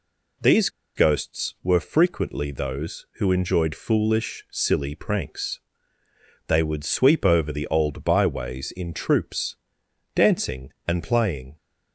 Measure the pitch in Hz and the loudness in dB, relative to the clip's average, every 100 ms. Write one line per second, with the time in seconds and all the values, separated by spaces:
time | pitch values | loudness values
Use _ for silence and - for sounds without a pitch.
0 | _ _ _ _ 123 202 - _ _ - | _ _ _ _ 2 2 0 _ _ 2
1 | 80 73 - - - - 90 87 - 156 | 2 2 -4 -10 -10 -6 2 2 2 2
2 | 175 - 95 67 73 69 67 67 80 - | 2 0 -6 -4 -4 -4 -4 -4 -6 -8
3 | - - 98 92 87 90 80 - - 110 | -18 -2 0 2 2 2 2 -2 0 2
4 | 107 110 - - - - - 82 71 73 | 2 0 -2 -12 -12 -6 0 0 0 -6
5 | - 104 71 - - - _ _ _ _ | -4 -4 -4 -8 -10 -10 _ _ _ _
6 | _ _ _ _ - 80 78 76 - - | _ _ _ _ 0 0 2 -2 -4 2
7 | 131 160 95 85 73 73 73 80 76 76 | 4 4 4 2 2 -4 0 0 0 -2
8 | 80 90 95 67 62 64 - - 87 82 | 0 2 2 -2 -6 -8 -10 -8 -6 -6
9 | - 139 - - - - _ _ _ _ | 0 0 0 -10 -10 -12 _ _ _ _
10 | _ - 214 185 - 65 67 _ - 85 | _ 2 2 2 -4 -8 -10 _ -4 -2
11 | - 120 107 71 65 71 _ _ _ | 0 0 0 -4 -10 -18 _ _ _